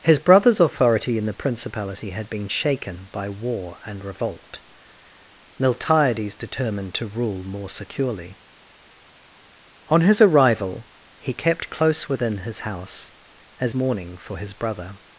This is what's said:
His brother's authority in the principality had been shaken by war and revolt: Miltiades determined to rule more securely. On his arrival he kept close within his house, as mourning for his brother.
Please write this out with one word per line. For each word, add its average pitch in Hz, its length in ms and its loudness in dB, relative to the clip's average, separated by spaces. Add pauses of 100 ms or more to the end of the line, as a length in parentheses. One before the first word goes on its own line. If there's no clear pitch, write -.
His 160 160 6
brother's 202 420 6
authority 120 600 2
in 107 80 -2
the 104 60 -4
principality 110 760 -6
had 98 180 -6
been 104 200 -6
shaken 95 640 -4
by 101 180 -6
war 101 560 -6
and 101 180 -10
revolt: 98 580 -8 (960)
Miltiades 127 760 2
determined 101 600 -4
to 120 100 -4
rule 104 380 -4
more 98 260 -8
securely. 98 720 -6 (1500)
On 165 120 6
his 196 180 6
arrival 123 680 4 (320)
he - 160 -6
kept - 340 -2
close - 400 0
within 113 300 -2
his 104 220 -6
house, 92 500 -8 (480)
as 127 160 -2
mourning 104 440 -2
for - 200 -10
his 98 160 -8
brother. 98 460 -6 (180)